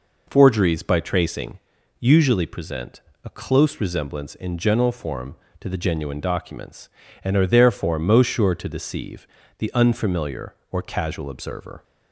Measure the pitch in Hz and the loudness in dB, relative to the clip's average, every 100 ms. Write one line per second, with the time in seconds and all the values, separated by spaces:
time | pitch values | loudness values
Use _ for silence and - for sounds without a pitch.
0 | _ _ _ 139 139 110 92 80 - 87 | _ _ _ 6 6 6 2 0 0 0
1 | - 95 85 - 57 - _ _ _ _ | 2 0 0 -4 -10 -12 _ _ _ _
2 | 120 160 143 101 82 - 85 65 60 - | 4 4 4 0 -2 -6 -8 -8 -10 -16
3 | _ _ - - - 131 151 - 95 85 | _ _ -18 -16 0 4 4 0 -2 -2
4 | 71 73 71 - 92 85 104 113 123 120 | -4 -6 -10 -8 -8 -2 0 2 0 -2
5 | 82 65 65 - _ _ - 90 87 80 | -8 -8 -8 -14 _ _ -8 -4 -2 -2
6 | 76 73 90 90 - 64 50 - - _ | -4 -4 -4 -4 -6 -14 -14 -18 -20 _
7 | - - 95 98 92 120 123 - 90 80 | -20 -10 -2 0 4 6 4 4 -2 0
8 | 85 113 127 - 98 87 - 73 - 76 | 4 4 4 2 0 0 -6 -10 -8 -10
9 | 50 52 _ _ _ _ 110 120 120 113 | -10 -14 _ _ _ _ -4 2 2 2
10 | 104 87 73 58 52 _ _ 92 - - | -2 -2 -4 -6 -12 _ _ -8 -4 -4
11 | 80 78 71 65 - 53 50 50 _ _ | -4 -6 -10 -10 -10 -10 -12 -18 _ _
12 | _ | _